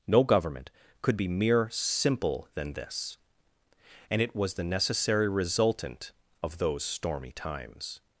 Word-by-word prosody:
No 125 - +8
government 85 - +2 0.3
could - - +2
be 100 -2 -1
mere 110 +5 +3
simple 130 +3 +1
than 75 -1 -5
this; - - -6 0.9
and 110 +1 +2
it 115 0 0
was 100 -2 -1
the 95 - -5
necessary 105 +4 +2
resultant 100 +4 0 0.3
of 85 0 -5
those 70 - -1
stormy 70 -6 -4
times. 70 -5 -8
95 Hz, 130 wpm, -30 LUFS, 80-110 Hz, 0.9 s, No